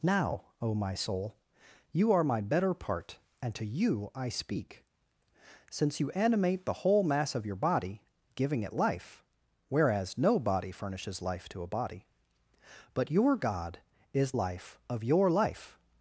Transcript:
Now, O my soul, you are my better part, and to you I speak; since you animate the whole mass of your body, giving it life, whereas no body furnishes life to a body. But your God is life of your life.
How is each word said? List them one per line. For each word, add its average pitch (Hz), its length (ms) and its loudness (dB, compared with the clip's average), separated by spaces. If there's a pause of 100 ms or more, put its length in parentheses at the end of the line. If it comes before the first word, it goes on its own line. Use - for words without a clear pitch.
Now, 165 420 0 (160)
O 113 120 0
my 98 220 0
soul, 98 400 -4 (560)
you 214 200 2
are 180 120 6
my 120 180 2
better 175 320 0
part, - 460 -6 (220)
and 120 140 -4
to 113 100 -6
you 117 500 -2
I 127 140 -6
speak; - 540 -8 (880)
since - 300 -2
you 139 120 0
animate 190 540 2
the - 160 -2
whole 202 220 6
mass 147 320 0
of 110 100 -2
your 101 100 -4
body, 110 480 -2 (320)
giving 135 280 0
it - 100 -6
life, 156 500 -2 (460)
whereas 117 480 2
no 185 220 2
body 95 320 0
furnishes 95 500 -8
life 90 280 -4
to 92 120 -8
a 87 60 -6
body. 107 400 -6 (840)
But 127 180 -2
your 247 240 4
God 92 440 -4 (340)
is 135 180 2
life 92 480 -4 (100)
of 117 140 -4
your 175 280 4
life. - 480 -2 (220)